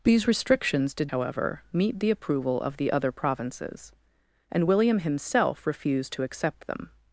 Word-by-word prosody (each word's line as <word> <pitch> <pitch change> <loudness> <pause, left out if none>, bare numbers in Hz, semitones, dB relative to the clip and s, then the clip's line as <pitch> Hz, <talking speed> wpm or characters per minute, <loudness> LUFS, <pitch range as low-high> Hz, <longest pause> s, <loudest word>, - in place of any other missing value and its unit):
These 230 -3 +5
restrictions 200 - +3
did 150 0 -3
however, 130 -3 -3
meet 195 +4 0
the 215 - +2
approval 135 - 0
of 140 - -4
the 140 -1 -1
other 140 -2 +1
provinces, 130 -3 -5 0.6
and 170 0 +1
William 215 +3 +5
himself 165 - 0
refused 140 -3 -2
to 130 - -3
accept 130 - -4
them. - - -8
145 Hz, 150 wpm, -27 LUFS, 135-210 Hz, 0.6 s, These